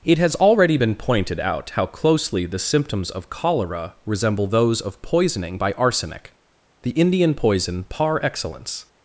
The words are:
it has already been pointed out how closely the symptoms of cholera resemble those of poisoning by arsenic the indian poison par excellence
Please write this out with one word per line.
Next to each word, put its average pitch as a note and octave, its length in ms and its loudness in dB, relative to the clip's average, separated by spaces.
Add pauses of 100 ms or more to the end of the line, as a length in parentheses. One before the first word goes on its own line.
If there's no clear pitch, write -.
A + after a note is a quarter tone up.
it D#3+ 140 4
has E3 180 2
already F#3 420 6
been A2+ 200 2
pointed F#2 460 -2
out D#2 300 -4
how G2+ 140 0
closely D#3 600 0
the F2+ 140 -6
symptoms A#2 500 -2
of - 200 -12
cholera F2+ 680 -4 (100)
resemble G#2 420 0
those A2+ 320 2
of - 220 -8
poisoning G2+ 560 -2
by G2 160 0
arsenic - 640 -2 (480)
the B2 80 -2
indian E3+ 420 2
poison F#2 520 0
par D#3 380 -2
excellence - 640 -8 (180)